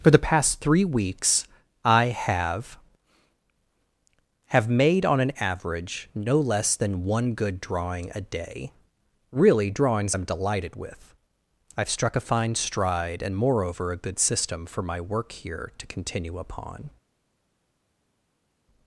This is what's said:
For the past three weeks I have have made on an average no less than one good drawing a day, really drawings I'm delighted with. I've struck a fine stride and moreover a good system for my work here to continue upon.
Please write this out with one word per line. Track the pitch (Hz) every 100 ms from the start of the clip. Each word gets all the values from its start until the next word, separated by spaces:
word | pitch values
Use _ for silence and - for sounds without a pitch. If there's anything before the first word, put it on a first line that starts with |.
For | 165
the | 143
past | - 156 - -
three | 147 165
weeks | 196 127 95 - - - - _ _ _
I | 120 113
have | 120 113 - 90 85 90 - - - _ _ _ _ _ _ _ _ _ _ _ _ _ _ _ _
have | 131 113
made | 120 143 185
on | 180 139
an | 131 -
average | 98 92 87 85 87 - -
no | 107 104 147
less | 131 101 -
than | - 107 92
one | 92 110 123
good | 110 104 90
drawing | - 90 87 90 87
a | -
day, | 95 85 82 - 135 _ _ _ _ _ _
really | 127 190 113 101
drawings | 98 139 110 101
I'm | 95
delighted | 90 87 95 104 90 101
with. | 82 - - _ _ _ _ _ _ -
I've | 104
struck | - 117
a | 127
fine | - 117 113
stride | 113 - - 92 87 85 85
and | 98
moreover | 95 127 120 90 85 87
a | 87
good | 95 90
system | - 117 - 85 85
for | -
my | 90 87
work | 87 107 117
here | - - 82 - -
to | -
continue | - 90 101 82 85
upon. | - - - 50 143 - _ _ _ _ _ _ _ _ _ _ _ _ _ _ _ _ _ _